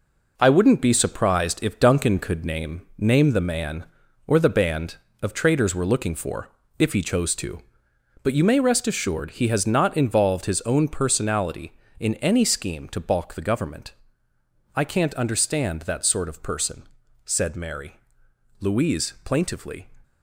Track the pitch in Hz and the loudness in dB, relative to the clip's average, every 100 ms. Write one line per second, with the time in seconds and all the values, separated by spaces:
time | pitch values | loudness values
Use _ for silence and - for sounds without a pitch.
0 | _ _ _ _ 131 147 233 202 123 117 | _ _ _ _ 6 8 6 6 4 2
1 | 95 - 104 90 85 - 107 - 123 139 | 0 2 2 2 0 -2 -6 4 6 6
2 | 120 95 - 82 85 80 78 87 - - | 2 0 0 -4 -4 -6 -6 -10 -14 -2
3 | 107 131 151 107 87 82 78 80 - _ | 2 4 4 2 0 -4 -6 -8 -12 _
4 | _ _ - 160 165 104 87 80 85 - | _ _ 0 2 4 2 0 -2 -6 -12
5 | _ _ 104 - 160 160 101 90 90 127 | _ _ -8 0 2 2 0 0 0 0
6 | 90 82 - 55 - _ _ _ 156 107 | -2 -6 -8 -8 -12 _ _ _ 0 0
7 | 85 90 85 - 57 - _ _ _ _ | -2 -2 -2 -4 -8 -12 _ _ _ _
8 | _ _ 139 139 185 269 254 233 - - | _ _ -2 2 2 4 2 0 -2 -4
9 | - 78 78 - 117 113 101 123 190 160 | -4 -6 -8 -2 0 0 2 2 0 0
10 | 127 110 98 92 - 92 117 139 151 - | 2 4 2 2 -2 -4 0 0 0 -2
11 | 131 - 107 107 87 - - _ _ - | -2 0 0 -2 -2 -6 -14 _ _ -4
12 | 113 - 156 247 226 - 98 78 69 - | -4 0 2 2 2 0 -4 -8 -8 -8
13 | - 92 - - 85 113 78 80 - _ | -2 -2 -2 -8 -4 -4 -4 -10 -18 _
14 | _ _ _ _ _ _ _ - 147 190 | _ _ _ _ _ _ _ -4 -2 0
15 | 160 - 117 110 - 156 117 80 - 78 | -2 -2 -2 -2 -2 -2 -2 -4 -6 -4
16 | - 98 82 - - 80 - - - _ | -2 -2 -4 -8 -8 -6 -6 -8 -20 _
17 | _ _ - - 85 85 82 73 71 _ | _ _ -6 -2 -2 -4 -8 -10 -14 _
18 | _ _ _ _ _ _ 98 104 165 82 | _ _ _ _ _ _ -2 0 0 -2
19 | - - - 135 180 90 - 82 - - | -4 -10 -4 -2 -2 -8 -12 -16 -18 -20
20 | _ _ | _ _